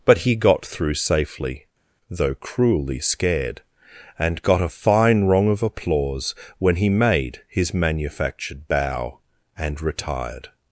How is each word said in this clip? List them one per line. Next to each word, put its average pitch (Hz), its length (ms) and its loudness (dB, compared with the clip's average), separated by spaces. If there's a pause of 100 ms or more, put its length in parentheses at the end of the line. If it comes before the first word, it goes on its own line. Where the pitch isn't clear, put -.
But 117 140 6
he 123 160 0
got 107 300 4
through 76 300 -2
safely, 71 720 -2 (420)
though 73 260 -2
cruelly 71 680 -2
scared, 76 600 -2 (580)
and 82 240 -2
got 92 180 4
a 85 80 0
fine 110 560 2
rung 95 240 4
of 104 140 0
applause 71 720 -4 (240)
when 92 180 2
he 101 120 2
made 98 600 0
his 90 240 -2
manufactured 78 960 -4
bow 65 500 -2 (380)
and 76 240 -6
retired. 64 680 -6 (240)